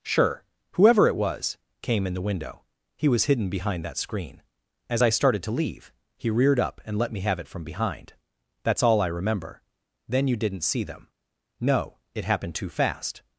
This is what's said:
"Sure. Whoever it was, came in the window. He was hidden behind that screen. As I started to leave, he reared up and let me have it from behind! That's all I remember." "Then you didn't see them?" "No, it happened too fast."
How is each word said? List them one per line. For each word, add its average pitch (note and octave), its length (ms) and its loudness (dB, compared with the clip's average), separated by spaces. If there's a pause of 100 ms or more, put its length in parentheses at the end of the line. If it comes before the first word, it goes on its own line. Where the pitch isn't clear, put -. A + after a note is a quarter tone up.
"Sure. F#2 400 0 (280)
Whoever G#3 360 6
it F#2 80 2
was, F#2 420 -4 (240)
came G#2 260 0
in F#2 60 -2
the F2+ 80 -2
window. F2+ 420 -4 (340)
He D#3 100 0
was A#2+ 180 4
hidden A#2+ 240 2
behind F2+ 360 -2
that D2+ 120 -8
screen. E2+ 440 -6 (480)
As A#2+ 140 2
I A#2+ 80 6
started A2+ 340 2
to A2 80 -4
leave, A#2+ 400 -6 (240)
he A2+ 140 -2
reared B2+ 300 4
up E2 260 -2
and G#2 120 -4
let A#2 140 -2
me G#2+ 80 -6
have F#2 200 0
it D#2 80 -10
from E2+ 160 -10
behind! F#2 500 -6 (500)
That's - 180 0
all A2+ 200 4
I F2+ 60 0
remember." F2 540 -4 (460)
"Then C3 200 0
you B2 80 2
didn't G2 260 -2
see A#2 220 -2
them?" D2+ 260 -12 (500)
"No, A#2+ 380 0 (160)
it G#2 100 -6
happened F2+ 320 -2
too F2+ 140 -6
fast." - 520 -4 (160)